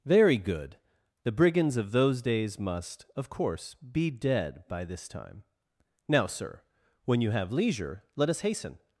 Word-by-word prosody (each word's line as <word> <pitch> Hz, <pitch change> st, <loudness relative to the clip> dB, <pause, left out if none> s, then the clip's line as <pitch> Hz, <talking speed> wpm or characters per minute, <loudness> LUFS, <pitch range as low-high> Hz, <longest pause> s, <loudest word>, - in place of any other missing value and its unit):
"Very 195 Hz, -, +8 dB
good. 75 Hz, -8 st, -6 dB, 0.4 s
The 120 Hz, -, 0 dB
brigands 165 Hz, +1 st, +4 dB
of 105 Hz, -3 st, -2 dB
those 130 Hz, 0 st, +4 dB
days 110 Hz, -4 st, 0 dB
must, 90 Hz, -4 st, -6 dB
of -, -, -6 dB
course, -, -, -4 dB
be 160 Hz, +4 st, -2 dB
dead 115 Hz, -, -2 dB
by 90 Hz, 0 st, -6 dB
this 90 Hz, 0 st, -10 dB
time. -, -, -14 dB, 0.6 s
Now, -, -, +5 dB
sir, -, -, -8 dB, 0.4 s
when 120 Hz, -1 st, +3 dB
you 115 Hz, -, +1 dB
have 100 Hz, -5 st, -2 dB
leisure, 180 Hz, -, -1 dB
let 145 Hz, +2 st, +2 dB
us 170 Hz, -, -1 dB
hasten." 210 Hz, +1 st, -4 dB
120 Hz, 160 wpm, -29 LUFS, 100-155 Hz, 0.6 s, Very